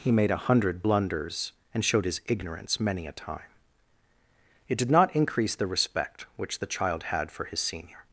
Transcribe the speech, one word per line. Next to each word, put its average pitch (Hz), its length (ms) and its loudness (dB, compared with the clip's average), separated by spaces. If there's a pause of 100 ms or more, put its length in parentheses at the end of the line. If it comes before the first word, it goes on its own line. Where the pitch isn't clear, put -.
He 127 80 2
made 107 200 6
a 90 60 2
hundred 95 460 2
blunders 92 680 0 (220)
and 113 100 0
showed 104 220 2
his 87 240 -2
ignorance 92 500 -4
many 95 260 -2
a 76 60 -10
time. - 400 -12 (1160)
It 127 80 0
did 120 120 -2
not 165 240 6
increase 139 420 0
the 104 120 -2
respect - 580 -4 (120)
which - 220 -6
the 101 60 -4
child 87 380 -2
had 76 300 -4
for - 100 -10
his - 160 -6
senior. - 540 -8